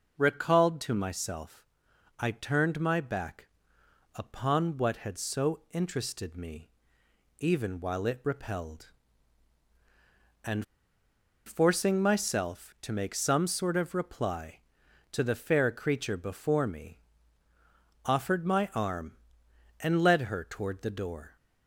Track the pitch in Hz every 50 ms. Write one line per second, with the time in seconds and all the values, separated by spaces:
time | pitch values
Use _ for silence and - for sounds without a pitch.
0 | _ _ _ - 143 143 - - - - 165 170 170 170 165 143 - - 123 104
1 | 95 95 92 - - - 87 78 78 - - - _ _ _ _ _ _ _ _
2 | _ _ _ - 120 117 110 - - - 143 147 156 165 156 151 165 165 165 170
3 | 143 123 110 95 85 82 - - - _ _ _ _ _ _ _ _ _ _ _
4 | _ _ _ - - - - - 120 135 143 156 165 170 151 131 127 113 110 -
5 | - 107 92 - - - - 135 135 151 160 - _ _ - 170 180 175 - 135
6 | 120 - - - 98 82 80 90 85 82 78 78 80 _ _ _ _ _ _ _
7 | _ _ _ _ _ _ _ _ 143 165 180 143 113 95 92 87 87 90 90 92
8 | 98 113 127 127 - 110 107 - - - 104 90 82 78 78 80 - - _ _
9 | _ _ _ _ _ _ _ _ _ _ _ _ _ _ _ _ _ _ _ _
10 | _ _ _ _ _ _ _ _ - 120 107 104 113 _ _ _ _ _ _ _
11 | _ _ _ _ _ _ _ _ _ - - - 160 170 175 - - 196 190 190
12 | 196 202 208 202 - - - 107 92 87 92 - - - - _ - - 110 101
13 | 98 98 - - - - 139 151 180 175 - - 185 180 170 180 175 - - 180
14 | 175 - - - 123 98 87 82 80 80 - _ _ _ _ _ _ _ _ _
15 | _ _ - - 131 120 117 - - - 165 147 135 120 113 - - 151 143 135
16 | - - 104 87 87 98 92 - - 151 151 151 139 110 85 76 73 82 82 -
17 | _ _ _ _ _ _ _ _ _ _ _ _ _ _ _ _ _ _ _ _
18 | _ - 131 139 - - 185 180 165 180 190 196 104 - - 113 107 98 90 85
19 | 80 80 - _ - _ - _ _ _ _ - _ - _ _ - 160 170 165
20 | 170 180 175 156 127 98 107 90 80 - - - 107 98 98 95 - 110 101 98
21 | 98 87 85 78 76 - _ _ _ _ _ _ _